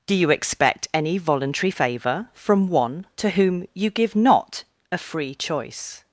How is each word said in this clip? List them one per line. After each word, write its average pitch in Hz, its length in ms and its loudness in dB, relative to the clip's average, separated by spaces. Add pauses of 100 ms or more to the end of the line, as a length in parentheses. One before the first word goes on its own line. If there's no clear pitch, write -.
Do 196 80 2
you 170 160 4
expect - 640 0
any 156 240 0
voluntary 147 540 0
favour 127 640 -2
from 196 360 2
one 147 380 0 (100)
to 208 140 0
whom 185 440 0
you 202 160 -2
give 226 240 0
not 214 480 2 (300)
a 175 60 -4
free 139 360 -8
choice? - 760 -8